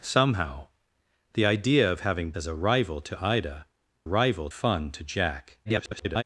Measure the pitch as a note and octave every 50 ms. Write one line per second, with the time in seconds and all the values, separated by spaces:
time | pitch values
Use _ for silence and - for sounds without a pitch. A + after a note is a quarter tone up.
0 | - - - C3 C3+ C#3 A#2 F#2 E2+ C#2 C2+ C#2 - _ _ _ _ _ _ _
1 | _ _ _ _ _ _ - A#2 G#2+ G#2 G#2 G#2+ G2+ B2+ C#3+ C#3+ A2+ F#2 F2+ -
2 | - G2+ F#2 F2 E2+ E2 D#2+ E2+ D#2+ E2 D#2+ D#2 F2 G#2 A#2+ C3 A#2+ - D#2 D2
3 | - - - - F#2 G2+ A2+ A#2 - D#2+ C#2+ D2 - _ _ _ _ _ _ _
4 | _ D#2+ F#2 G#2+ B2 C3 A2 F2 D2+ D2+ - - - A#2+ G2+ E2 D2+ D2 - -
5 | - D2 - G2+ F2+ E2 C#2+ C2 - - - _ _ A2 A2+ G#2 - - - -
6 | - G2+ - A2+ A2+